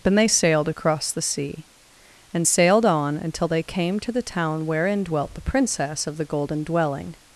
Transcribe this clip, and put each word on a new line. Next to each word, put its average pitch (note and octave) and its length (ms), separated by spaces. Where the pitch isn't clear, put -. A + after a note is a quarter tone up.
Then F#3+ 120
they A3 120
sailed D#3+ 420
across D#3 440
the E3 100
sea, - 440
and E3+ 140
sailed F#3 400
on D3+ 320
until E3 320
they E3 140
came F#3 360
to A3 140
the A#3+ 100
town D#3+ 420
wherein F3 380
dwelt D#3 320
the - 60
princess D#3+ 680
of D3+ 100
the D#3+ 80
Golden D3+ 380
Dwelling. D#3+ 540